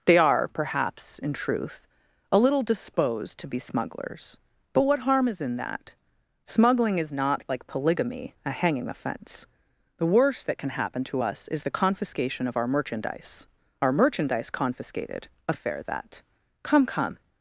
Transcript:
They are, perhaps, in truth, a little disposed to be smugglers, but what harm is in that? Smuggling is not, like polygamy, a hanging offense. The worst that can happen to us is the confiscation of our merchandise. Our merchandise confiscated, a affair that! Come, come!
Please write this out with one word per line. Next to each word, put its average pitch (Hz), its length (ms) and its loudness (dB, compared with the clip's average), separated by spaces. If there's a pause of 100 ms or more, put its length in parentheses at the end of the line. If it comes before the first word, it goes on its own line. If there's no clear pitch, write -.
They 170 120 8
are, 135 300 6
perhaps, - 720 -4
in 151 140 -4
truth, - 520 -4 (460)
a 196 80 6
little 269 240 4
disposed 139 760 -2
to - 100 -12
be 123 120 -6
smugglers, - 800 -6 (360)
but 269 100 6
what 277 180 2
harm 262 260 4
is 214 140 -2
in 123 160 -2
that? - 380 -8 (520)
Smuggling 226 500 4
is 156 140 -2
not, 139 360 0
like 127 200 -4
polygamy, 139 680 0 (100)
a 143 80 -4
hanging 147 360 0
offense. - 580 -8 (520)
The 165 80 0
worst 240 420 4
that 151 100 -2
can 135 140 -6
happen 127 340 -2
to 131 160 -2
us 113 300 -2
is 151 140 -4
the 135 80 -4
confiscation 156 760 -2
of 120 80 -4
our 120 120 0
merchandise. - 800 -4 (340)
Our 131 100 4
merchandise 147 580 2
confiscated, - 760 -6 (220)
a 165 40 0
affair 76 360 -4
that! - 360 -8 (400)
Come, 285 220 4
come! 131 340 -4 (220)